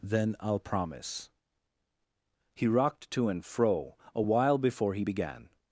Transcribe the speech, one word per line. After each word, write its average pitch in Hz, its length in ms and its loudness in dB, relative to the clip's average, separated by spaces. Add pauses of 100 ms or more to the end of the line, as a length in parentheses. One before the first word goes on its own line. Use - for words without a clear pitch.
"Then 107 380 0
I'll 104 200 -2
promise." 85 680 -6 (1300)
He 123 120 0
rocked 127 440 2
to 120 180 0
and 87 160 -4
fro 98 520 0 (160)
a 113 80 -2
while 120 380 4
before 113 360 0
he 101 100 -2
began. 82 480 -4 (220)